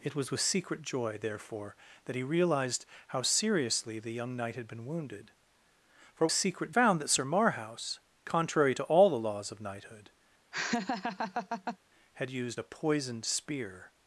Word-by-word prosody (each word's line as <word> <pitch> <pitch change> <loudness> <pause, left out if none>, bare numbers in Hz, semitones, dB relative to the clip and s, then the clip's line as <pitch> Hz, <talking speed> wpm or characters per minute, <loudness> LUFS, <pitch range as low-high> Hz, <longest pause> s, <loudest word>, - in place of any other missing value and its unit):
It 145 0 -6
was 140 -2 -3
with - - 0
secret 185 -4 +1
joy, 120 -7 -4
therefore, 105 -1 -8 0.3
that 130 - -7
he 125 - -2
realized 140 -5 +1 0.2
how 130 - -3
seriously 125 - +3
the 115 0 -8
young 120 +1 -6
knight 115 -1 -4
had 120 -3 -9
been 115 +1 -13
wounded; 140 -9 -9 0.8
for 160 - +3
it 160 - +2
secret 185 -3 +1
found 225 -7 +6
that 145 - -4
Sir 145 -3 +6
Marhaus, 135 - 0 0.3
contrary 155 -5 +3
to - - -4
all 190 +5 +8
the 115 - -1
laws 105 -1 -4
of 110 - -16
knighthood, 100 +1 -13 2.0
had 135 -2 -5
used 120 -3 -5
a 115 - -5
poisoned 145 -9 -2
spear. 115 -11 -3
125 Hz, 155 wpm, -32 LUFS, 110-155 Hz, 2.0 s, all